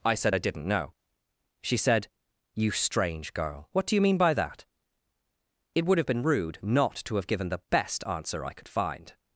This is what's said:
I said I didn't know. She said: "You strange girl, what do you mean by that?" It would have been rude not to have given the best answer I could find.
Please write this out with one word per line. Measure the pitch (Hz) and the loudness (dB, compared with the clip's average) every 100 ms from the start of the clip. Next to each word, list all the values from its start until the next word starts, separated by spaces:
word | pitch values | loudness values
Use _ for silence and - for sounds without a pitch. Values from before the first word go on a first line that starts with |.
I | 113 | 0
said | 113 110 | 2 2
I | 98 | 2
didn't | 101 78 82 | 0 -2 -2
know. | 101 71 _ _ _ _ _ _ _ | 0 -2 _ _ _ _ _ _ _
She | - 120 | -2 0
said: | - 113 - _ _ _ _ | 4 2 0 _ _ _ _
"You | - 110 | 0 0
strange | - - 117 90 80 78 | 0 0 0 0 -2 -8
girl, | - 78 71 - | -6 -6 -6 -4
what | 190 190 | -2 2
do | |
you | 208 | 4
mean | 196 185 | 4 4
by | 175 | 4
that?" | 135 78 - - _ _ _ _ _ _ _ _ _ _ | 2 -2 -8 -20 _ _ _ _ _ _ _ _ _ _
It | 165 | -2
would | 170 180 | 2 2
have | 139 | 2
been | 120 | 0
rude | 143 131 82 - | 2 0 -2 -6
not | 101 127 123 - | 0 2 2 -2
to | - 107 | -4 -4
have | 92 | -2
given | 98 92 | -2 -2
the | 87 _ | -6 _
best | 160 104 - - | 0 0 -8 -6
answer | 82 76 82 | -6 -6 -6
I | 69 | -8
could | - - | -10 -6
find. | 104 90 71 - - _ | -4 -2 -6 -14 -20 _